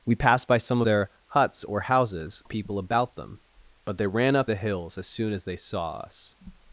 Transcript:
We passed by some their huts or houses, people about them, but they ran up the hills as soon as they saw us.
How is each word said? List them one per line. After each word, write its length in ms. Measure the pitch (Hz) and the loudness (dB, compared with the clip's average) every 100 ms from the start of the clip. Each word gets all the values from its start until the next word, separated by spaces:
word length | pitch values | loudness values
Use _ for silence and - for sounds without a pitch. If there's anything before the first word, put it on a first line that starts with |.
We 100 | - | 0
passed 320 | 117 131 127 - | 4 6 4 4
by 100 | 120 | 2
some 240 | - 123 | 4 2
their 260 | 113 104 98 _ _ | 4 2 0 _ _
huts 360 | 143 120 - | 2 2 -2
or 160 | - 101 | -6 -6
houses, 600 | 95 131 117 90 78 - | 2 2 2 -2 -8 -12
people 360 | - 107 101 101 | -8 -6 -4 -6
about 380 | 92 117 123 - | 0 0 0 -6
them, 240 | 57 - _ _ - _ | -14 -16 _ _ -20 _
but 140 | - 95 | -8 -2
they 80 | 101 | 0
ran 300 | 107 131 139 | 2 4 4
up 160 | 123 | 2
the 80 | |
hills 440 | 101 107 95 85 - | -2 -2 -4 -6 -10
as 80 | 92 | -8
soon 280 | - 110 | -4 -2
as 100 | 101 | -2
they 120 | 92 90 | -6 -8
saw 420 | - 98 82 55 | -6 -6 -6 -8
us. 360 | - - - - - - - | -12 -16 -18 -18 -20 -20 -20